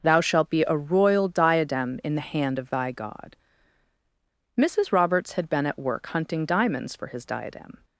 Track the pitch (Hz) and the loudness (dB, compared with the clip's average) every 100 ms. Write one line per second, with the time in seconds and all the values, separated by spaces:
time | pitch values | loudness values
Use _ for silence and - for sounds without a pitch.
0 | 160 165 - 165 160 160 151 156 147 185 | 6 4 4 2 2 0 2 0 0 4
1 | 202 202 190 175 165 165 151 131 127 127 | 4 4 0 2 4 4 0 -2 -2 -4
2 | 147 151 143 156 139 131 127 131 127 123 | -4 -4 -2 -2 0 -2 -4 -4 -4 -6
3 | 107 - - _ _ _ _ _ _ _ | -10 -12 -18 _ _ _ _ _ _ _
4 | _ _ _ _ _ - 320 - 403 185 | _ _ _ _ _ 0 0 2 2 2
5 | 175 180 - - 165 147 143 - 135 - | 4 2 0 -6 -2 0 0 -2 -4 -4
6 | - 165 156 160 156 180 233 131 117 - | -4 -6 -4 -4 0 0 0 -2 -6 -10
7 | - 123 - 117 110 - - - _ | -10 -10 -6 -8 -8 -14 -18 -20 _